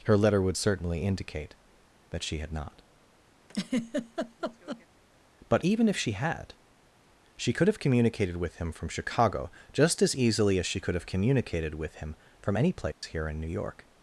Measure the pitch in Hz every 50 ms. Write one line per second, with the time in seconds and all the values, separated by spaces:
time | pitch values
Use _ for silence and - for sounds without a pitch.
0 | - - 107 101 104 107 101 98 92 92 87 - - 107 101 87 82 87 85 76
1 | 80 101 95 92 - - - 78 73 - - _ _ _ _ _ _ _ _ _
2 | _ _ - 85 - - 82 76 78 78 78 78 71 - - - _ _ _ _
3 | _ _ _ _ _ _ _ _ _ _ - 208 180 - 262 240 233 - - 285
4 | 233 - _ - - - _ _ - - - _ - - - - - _ _ _
5 | _ _ _ _ _ _ _ _ - _ 117 - - 175 220 220 233 214 180 -
6 | - 127 101 95 135 165 - - - - - _ _ _ _ _ _ _ _ _
7 | _ _ _ _ _ _ _ - - 123 117 - 170 208 220 - - 147 127 120
8 | 117 113 - - 104 90 87 87 87 80 - - 87 82 78 - - 95 - -
9 | - - - - 117 107 - 69 64 - - - - - - - 143 170 - -
10 | 202 180 - 139 123 117 104 - 107 101 98 90 85 - - 98 - - 87 87
11 | - - - 92 98 120 139 123 110 - - 82 80 78 76 78 78 76 - -
12 | 76 78 78 _ - - _ _ - - 98 104 147 185 180 - - 82 - _
13 | - - - 82 78 78 76 78 80 80 87 101 - 80 - - - _ _ _